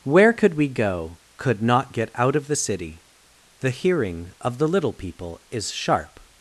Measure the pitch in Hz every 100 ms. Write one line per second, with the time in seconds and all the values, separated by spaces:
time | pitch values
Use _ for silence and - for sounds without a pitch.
0 | 135 170 214 233 208 151 147 127 104 90
1 | 80 85 _ - 135 104 113 123 127 -
2 | 110 - 123 147 139 143 - 95 82 82
3 | _ _ _ _ _ _ 131 127 180 175
4 | 104 82 87 - 123 123 156 190 139 -
5 | 92 - 87 82 _ 117 95 - - 117
6 | - - - _